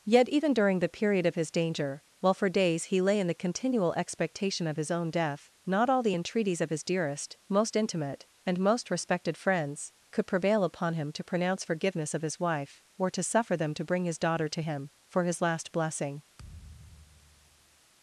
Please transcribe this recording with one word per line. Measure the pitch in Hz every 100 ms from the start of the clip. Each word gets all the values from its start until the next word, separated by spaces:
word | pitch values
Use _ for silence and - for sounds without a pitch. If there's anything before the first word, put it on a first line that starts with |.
Yet | - 240 254
even | 294 302
during | 226 202 185
the | 170
period | - 208 196
of | 175
his | 170 160
danger, | 175 165 165 143 139 _ _
while | 185
for | 190 202
days | 190 185 165
he | - 190
lay | 185 208
in | 175
the |
continual | 165 180 - 262 247 175
expectation | - 175 - 165 - 196 - 160
of | 151
his | 151
own | 170 165
death, | 170 160 143 - _
not | - 190 247
all | 262
the | 233
entreaties | 175 175 233 202 170
of | 160
his | 156
dearest, | - 180 151 143 - - _
most | 196 226
intimate, | 214 214 170 139 - - _
and | - 180
most | 190 240 -
respected | 175 - 180 - 160
friends, | - 185 143 147 - _ _
could | - -
prevail | 190 190 214
upon | 175 - 170
him | 165 147
to | -
pronounce | - 175 180 185
forgiveness | - 160 190 175 151
of | 165
his | 160 -
wife, | 175 156 139 - _ -
or | 185
to | 190
suffer | 175 226 233 170
them | 156
to | 151
bring | 160 180
his | 175 160
daughter | 170 165 151
to | -
him, | 160 143 143 _ _
for | 185
his | 175 170
last | 170 165 -
blessing. | 170 160 - 143 143 _ - - - - - - - - - - - _ _ _ _ _ _